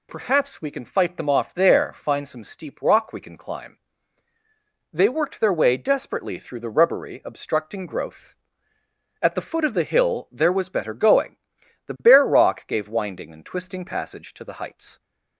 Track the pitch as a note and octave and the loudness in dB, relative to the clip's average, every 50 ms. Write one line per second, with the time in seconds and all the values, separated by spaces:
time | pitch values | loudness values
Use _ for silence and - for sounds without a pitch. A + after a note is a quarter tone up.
0 | _ _ - D#3 - - B3+ C#4+ C4+ - - - E3+ D3 - C#3+ B2 - - G3 | _ _ -14 -14 -4 0 0 0 0 -4 -10 -8 -10 -8 -8 -8 -12 -2 0 0
1 | F#3 E3+ - - D3 D3 C#3+ C3 A#2 - - F3 F#3+ F#3+ D3+ G2+ D2+ C#2+ - - | 0 0 -2 -4 -2 2 2 2 0 -2 -2 2 4 6 6 6 4 0 -6 -6
2 | - D3+ C#3+ C#3+ C#3+ - - B2 G#2 - - - D#3+ C#3+ _ _ C3+ D3+ G3 A3+ | -2 -2 -2 -2 -4 -8 -12 -14 -14 -16 -14 -14 -14 -14 _ _ 2 4 4 4
3 | A3 - - G2+ - - F2 - - - E2+ C#2 A#1+ - _ _ _ _ _ _ | 2 -2 -12 -12 -12 -12 -18 -16 -10 -8 -8 -8 -10 -14 _ _ _ _ _ _
4 | _ _ _ _ _ _ _ _ _ _ _ _ _ _ _ _ _ _ - D#3 | _ _ _ _ _ _ _ _ _ _ _ _ _ _ _ _ _ _ 0 2
5 | F#3 A#3 B3+ D#4+ D4+ - - - A3+ G#3 F3+ D#3 D3+ B2 B2+ C3+ - C4 C#4 C4+ | 2 2 2 -2 -4 -4 -2 0 0 0 2 4 4 4 4 2 0 -2 -2 -2
6 | - _ - - F#2+ G#2+ F#2 F2 - - C3 A#2 A2 A#2 G#2+ C#3 E3+ - A#2 F#2 | -2 _ -6 -6 -4 -6 -8 -8 -10 -10 -10 -8 -8 -2 4 4 4 4 2 -6
7 | D#2 C#2+ F#2+ C3 _ A#2+ B2 - - - D#3 D#3 - _ - F#3+ F#3 D#3+ A2+ F#2+ | -6 -10 -12 -12 _ -12 -12 -12 -6 -2 -2 -2 -2 _ -10 -10 -10 -6 -4 -4
8 | D2 F2+ - - - - _ _ _ _ _ _ _ _ _ _ _ _ _ _ | -4 -4 -8 -16 -20 -20 _ _ _ _ _ _ _ _ _ _ _ _ _ _
9 | _ _ _ _ - E3+ - F#3 - - - E4 D#4+ C#4 G#3 F#3 D3+ - D#3+ C#3 | _ _ _ _ -2 0 0 -2 -8 -4 -2 -2 -2 0 -2 -2 -4 0 2 2
10 | G2 E2+ F2+ A#2+ - _ B2 C3 D#3 F3 F#3 F#3+ F3+ - - A#2+ G2 A2 G#2+ B2 | 2 2 0 -4 -8 _ -4 0 0 0 0 0 -4 -4 -6 -6 -6 -6 -4 2
11 | G3+ A3 F3+ G#2 - - _ _ _ _ _ _ _ _ _ _ _ - C3+ - | 4 4 4 4 2 -2 _ _ _ _ _ _ _ _ _ _ _ -12 -12 2
12 | - A3+ B3+ C#4 C#4 G3 D3 B2+ A2 F#2+ F#2+ - - - A#2+ A2 G2 G#2 A2 A2+ | 6 6 8 8 6 4 4 6 6 6 2 -2 -8 -4 -4 -4 -4 -2 -4 -2
13 | G#2+ G2+ F#2+ F2 D#2+ D#2 D#2+ D#2 - - - F3+ F3+ - - F#3 F3+ - F#3 F2 | -2 -2 -8 -10 -14 -14 -16 -18 -16 -8 -8 -8 -8 -6 -8 -10 -8 -6 -6 -6
14 | D#2+ - - - D#3+ - - - A#2 G2+ G2 - G#2 - _ _ - - - _ | -6 -6 -12 -16 -16 -16 -16 -14 -14 -14 -10 -10 -10 -12 _ _ -20 -20 -20 _
15 | _ _ _ _ _ _ _ | _ _ _ _ _ _ _